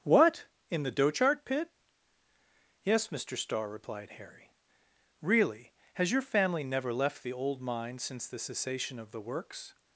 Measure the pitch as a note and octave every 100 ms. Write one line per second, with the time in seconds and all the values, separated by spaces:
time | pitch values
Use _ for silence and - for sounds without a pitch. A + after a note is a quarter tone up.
0 | D3+ F3+ E4 - - _ _ D#3+ C#3 -
1 | C#3+ D3+ C4 D4 - C4+ E4 _ _ _
2 | _ _ _ _ _ _ _ _ - A3
3 | - C#3+ - B2 - A2 G#2+ G#2+ - G#2
4 | G#2 - G2 - - _ _ _ _ _
5 | _ _ D#3 A3+ E3 G#2+ - _ _ -
6 | F3+ B3+ C4+ G#3+ F#3+ E3+ C3+ C3 B2+ A#2
7 | C#3 - B2 B2+ C#3 C3+ B2+ A#2 A#2 B2
8 | - B2+ - A#2+ - A#2+ - C3 - B2
9 | G#2+ A2+ G#2 C#3+ - - - _ _